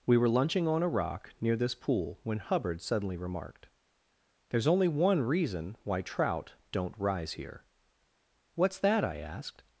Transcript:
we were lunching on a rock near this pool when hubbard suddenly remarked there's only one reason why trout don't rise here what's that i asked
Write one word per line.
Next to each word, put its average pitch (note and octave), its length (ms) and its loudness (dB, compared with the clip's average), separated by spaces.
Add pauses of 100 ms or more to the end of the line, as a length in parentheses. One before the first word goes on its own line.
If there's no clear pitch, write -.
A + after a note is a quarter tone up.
we A#2+ 120 6
were A#2+ 120 6
lunching D3+ 380 2
on D#3+ 140 0
a F3 80 0
rock F2+ 500 -2
near A#2 160 2
this A#2+ 200 -2
pool F2 480 -2
when A2 160 -2
hubbard G2 420 -2
suddenly G2 360 -2
remarked F2 500 -8 (840)
there's A2+ 160 0
only F#3 220 4
one E3 340 2
reason A2+ 640 -2
why F#2+ 180 -2
trout F#2+ 540 -4 (160)
don't F#2 260 -2
rise F#2+ 360 -2
here - 320 -12 (920)
what's F#3 240 0
that G3+ 260 2
i D#2 120 -4
asked D#2 440 -10 (200)